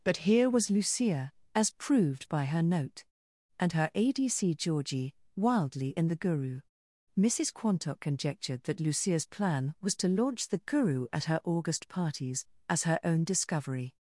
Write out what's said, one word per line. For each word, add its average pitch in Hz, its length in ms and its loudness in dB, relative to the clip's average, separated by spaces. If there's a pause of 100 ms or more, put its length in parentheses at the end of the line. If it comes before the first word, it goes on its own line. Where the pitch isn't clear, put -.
But 170 220 0
here 233 240 6
was 240 220 2
Lucia, 190 600 0 (220)
as 220 160 2
proved 170 580 0
by 147 180 0
her 160 180 0
note, 165 420 0 (540)
and 180 140 2
her 160 200 2
A 226 180 2
D 269 180 0
C 180 260 0
Georgie, 139 580 -2 (220)
wildly 156 640 0
in 165 100 2
the 165 80 0
Guru. 139 460 -2 (540)
Missus 233 360 2
Quantock 170 500 -2
conjectured 139 640 -4
that 160 160 -2
Lucia's 156 440 0
plan 151 560 -2
was 190 160 -2
to - 120 0
launch 226 400 0
the 185 120 -2
Guru 160 540 0
at 147 100 -2
her 160 200 0
August 170 440 -2
parties, 143 560 -4 (240)
as 175 140 0
her 165 200 0
own 165 220 2
discovery. 135 720 -4 (140)